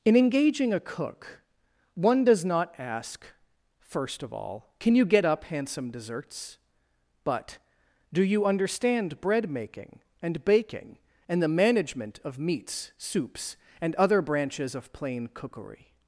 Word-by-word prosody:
In 220 0 +7
engaging 265 0 +5
a 185 - +1
cook - - -9 0.5
one 230 +9 +4
does 230 -8 +6
not 170 -1 0
ask, 115 -2 -8 0.5
first - - -6
of - - -11
all, 100 +4 -11
"Can 230 +1 +5
you 250 0 +7
get 210 -4 +6
up 155 -1 +1
handsome 140 -4 -6
desserts?" 115 -1 -10 0.7
but, - - -4 0.5
"Do 180 +4 +3
you 205 +2 +3
understand 195 -1 0
bread 220 +5 +2
making 120 -8 -10 0.2
and 170 -3 -5
baking, 215 +2 +1 0.3
and 175 0 +1
the - - +3
management 175 - +2
of 140 -2 -9
meats, 165 +3 -4
soups, - - -5 0.2
and 165 -1 -2
other 195 +1 +5
branches 145 -3 -2
of 130 -1 -11
plain 125 -5 -6
cookery?" 65 - -15
170 Hz, 140 wpm, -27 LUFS, 135-215 Hz, 0.7 s, In